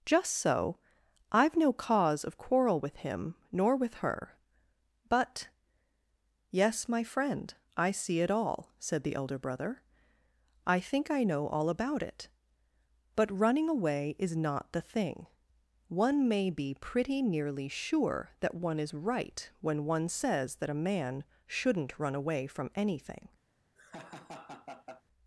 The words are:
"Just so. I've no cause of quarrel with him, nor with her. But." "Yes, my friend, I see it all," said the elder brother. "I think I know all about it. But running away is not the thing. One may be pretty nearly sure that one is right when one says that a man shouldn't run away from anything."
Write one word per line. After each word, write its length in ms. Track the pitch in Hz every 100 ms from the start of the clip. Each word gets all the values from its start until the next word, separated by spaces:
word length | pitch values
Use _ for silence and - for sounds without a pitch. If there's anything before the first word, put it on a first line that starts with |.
"Just 280 | - 320 -
so. 440 | - 170 127 - - _ _ _ _ _
I've 240 | 214 302
no 160 | 320 302
cause 520 | - - 220 165 151
of 140 | - -
quarrel 420 | - 254 254 165
with 180 | 143 -
him, 380 | 139 98 107 - _
nor 240 | 175 208
with 200 | 269 240
her. 440 | - 156 - - - _ _ _ _ _ _ _
But." 400 | 247 247 - - _ _ _ _ _ _ _ _ _ _
"Yes, 380 | 185 208 226 -
my 140 | 233
friend, 500 | 233 - 277 170 - - _ -
I 140 | 175
see 280 | 196 - 165
it 100 | 175
all," 400 | 208 190 - - _
said 240 | - 156
the 120 | 143
elder 220 | - 135 135
brother. 460 | 135 127 160 262 _ _ _ _ _ _ _ _
"I 140 | - 180
think 320 | - 277 302
I 120 | 294
know 240 | 220 147 147
all 220 | 151 160
about 320 | 170 240 285
it. 280 | - - - _ _ _ _ _ _ _ _
But 220 | - 220 196
running 320 | 220 277 320
away 460 | 294 165 143 143 -
is 180 | 185
not 380 | 160 156 143 -
the 80 | 170
thing. 460 | - 226 175 - 175 _ _ _ _ _ _
One 400 | 175 240 285 254
may 220 | 208 190
be 240 | 151 139
pretty 480 | 139 - 240 254 269
nearly 460 | 254 156 147 139 139
sure 640 | - - 320 226 69 - _
that 160 | -
one 240 | 170 170 156
is 140 | 151
right 560 | 147 185 247 - - - _
when 260 | 156 151
one 240 | 147 160 170
says 460 | - 277 160 131 -
that 120 | 147
a 160 | 147
man 400 | 175 196 127 135 - _
shouldn't 540 | _ - 254 190 131 -
run 160 | 147
away 320 | 139 143 151 135
from 240 | - 131
anything." 560 | - 208 156 - - - _ _ _ _ _ - 165 151 160 - 165 - 143 - 131 - 131 _ _